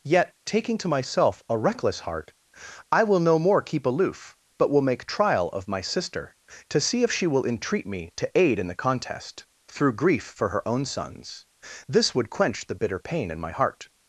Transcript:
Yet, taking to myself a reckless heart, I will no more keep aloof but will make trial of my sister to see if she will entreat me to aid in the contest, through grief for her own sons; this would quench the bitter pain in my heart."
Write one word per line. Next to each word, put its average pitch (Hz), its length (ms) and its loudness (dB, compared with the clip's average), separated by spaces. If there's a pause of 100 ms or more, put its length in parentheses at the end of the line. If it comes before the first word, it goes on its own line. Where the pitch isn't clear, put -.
Yet, 165 300 2 (140)
taking 226 320 0
to - 80 -4
myself 139 600 2
a 117 120 0
reckless 123 400 0
heart, 82 340 -8 (580)
I 175 120 4
will 208 160 4
no 165 180 6
more 165 240 4
keep 147 240 -4
aloof 131 500 -2 (220)
but - 140 4
will 143 100 6
make 131 240 0
trial 127 440 2
of 95 180 -8
my 95 140 -4
sister - 540 -6 (340)
to 147 120 2
see 240 220 0
if 226 80 0
she - 160 -2
will 135 180 2
entreat 107 400 -2
me 92 300 -10
to - 180 -4
aid 151 240 4
in 92 80 -4
the 90 160 -8
contest, - 640 -4 (220)
through 139 260 0
grief 135 300 0
for - 260 -4
her - 180 -2
own 123 180 -2
sons; - 600 -10 (420)
this 208 280 2
would 120 160 0
quench 156 340 -2
the 101 100 -6
bitter 95 220 -2
pain 127 320 -6
in 80 100 -8
my 82 120 -8
heart." - 400 -4 (180)